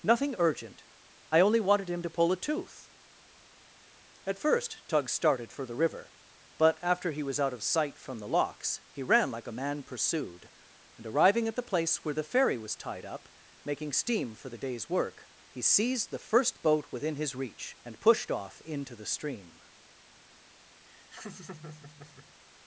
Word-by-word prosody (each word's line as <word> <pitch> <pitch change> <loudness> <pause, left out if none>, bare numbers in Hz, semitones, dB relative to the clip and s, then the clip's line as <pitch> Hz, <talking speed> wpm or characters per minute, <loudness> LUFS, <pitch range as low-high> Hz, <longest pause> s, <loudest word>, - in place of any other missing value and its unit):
"Nothing 245 +5 +3
urgent; 155 - -1 0.5
I 160 - +7
only 210 +5 +6
wanted 200 -2 +3
him 175 0 -3
to 170 - -4
pull 170 +1 +2
a 185 - +1
tooth." 300 - -5 1.4
at 195 0 -3
first, 470 +8 0
Tug 150 -6 +1
started 120 -2 +1
for 135 -2 -7
the 120 - -8
river, 165 +5 -1 0.5
but 160 0 +5
after 180 0 0
he 150 0 -5
was 140 0 -2
out 135 -2 +1
of 120 - -10
sight 155 +1 +1
from 130 - -9
The 105 -2 -10
Locks, - - 0
he 135 - -8
ran 130 - +5
like 115 -2 -8
a 115 - -8
man 145 +2 -4
pursued, 125 - -2 0.5
and 115 - -16
arriving 200 - +4
at 225 - -4
the 250 -1 -5
place 165 -4 +1
where 150 -2 -3
the 155 - -1
ferry 255 - +2
was 110 -1 -5
tied - - -9
up, - - -11 0.3
making 145 0 -5
steam 210 - +1
for 130 - -12
the 120 - -11
day's 125 -3 -5
work, - - -2 0.2
he 125 - -10
seized 235 - +4
the - - -4
first 235 +2 +2
boat 155 -2 +3
within 150 +4 -3
his 150 -3 -2
reach, 130 -3 -8
and - - -13
pushed - - +5
off 100 -1 -5
into 140 -5 -7
the 105 -2 -14
stream. 110 - -5
150 Hz, 170 wpm, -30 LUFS, 130-185 Hz, 1.4 s, I